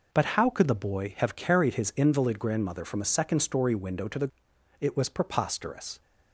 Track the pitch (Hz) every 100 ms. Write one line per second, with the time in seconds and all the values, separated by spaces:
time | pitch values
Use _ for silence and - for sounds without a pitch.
0 | _ - 147 - 247 - 175 107 101 98
1 | 101 - 120 - - 180 139 - 104 -
2 | 147 143 123 104 113 110 95 87 85 104
3 | 101 - 156 156 - 135 127 110 95 92
4 | 101 135 139 _ _ _ _ _ 143 143
5 | 127 - 170 - 95 - 82 - - -
6 | _ _ _